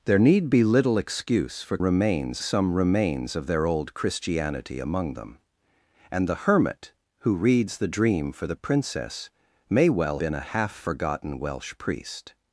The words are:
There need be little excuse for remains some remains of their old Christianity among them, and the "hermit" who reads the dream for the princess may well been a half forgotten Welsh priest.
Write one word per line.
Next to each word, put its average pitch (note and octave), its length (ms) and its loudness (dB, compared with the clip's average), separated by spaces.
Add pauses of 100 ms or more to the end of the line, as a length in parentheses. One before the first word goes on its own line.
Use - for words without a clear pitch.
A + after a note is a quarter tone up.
There G2+ 140 4
need D#3 300 6
be A#2+ 140 6
little A#2 340 4
excuse F#2 640 -2
for - 200 -6
remains F2+ 600 0
some F#2+ 360 0
remains F2+ 600 0
of D2 120 -6
their D#2+ 200 0
old D#2+ 280 -2
Christianity D2+ 840 -4
among D2+ 360 -4
them, A1 240 -14 (720)
and F#2 180 0
the E2+ 60 -2
"hermit" - 580 0 (260)
who G#2+ 160 0
reads A2+ 440 2
the G2 100 -2
dream F2+ 420 2
for - 160 -8
the D#2+ 100 -4
princess - 760 -4 (380)
may C#3+ 200 4
well D#2 300 0
been D2+ 180 -2
a C#2+ 40 -4
half G#2+ 320 -4
forgotten D2 680 -4
Welsh C#2 400 -8
priest. - 560 -8 (180)